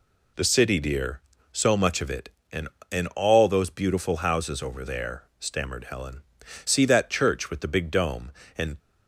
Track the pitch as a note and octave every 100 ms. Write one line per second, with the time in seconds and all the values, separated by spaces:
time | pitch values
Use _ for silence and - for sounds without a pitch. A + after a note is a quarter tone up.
0 | _ _ _ - - - A2+ F2+ D2 C#2
1 | B1+ B1+ _ _ _ - A2+ G#2 F#2 -
2 | C#2 C2 - _ _ D#2+ - _ - F2+
3 | F2 - G2+ A2+ G#2 F#2+ F2+ - F#2+ F#2
4 | - D#2+ E2+ E2 D#2+ C#2+ C2+ B1+ C2 B1
5 | A#1+ B1 _ _ - - C2+ B1 - B1+
6 | C2 C2 _ _ - - - - C3 A#2+
7 | - - C3 - - - D#2+ F#2+ E2 F#2+
8 | E2 A#1+ B1 - - - D#2+ C#2 _ _